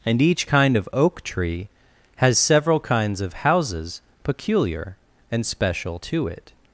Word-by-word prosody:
And 115 +3 +2
each 170 +4 +3
kind 140 -4 +4
of 105 -4 -1
oak 160 +7 +2
tree 90 +2 -5 0.5
has 130 -3 +4
several 155 +3 +5
kinds 105 -7 -1
of 95 -3 -6
houses 85 - -1 0.2
peculiar 90 +3 -2 0.3
and 115 0 -2
special 90 -4 -3
to 160 - -4
it. - - -13
110 Hz, 140 wpm, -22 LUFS, 90-145 Hz, 0.5 s, several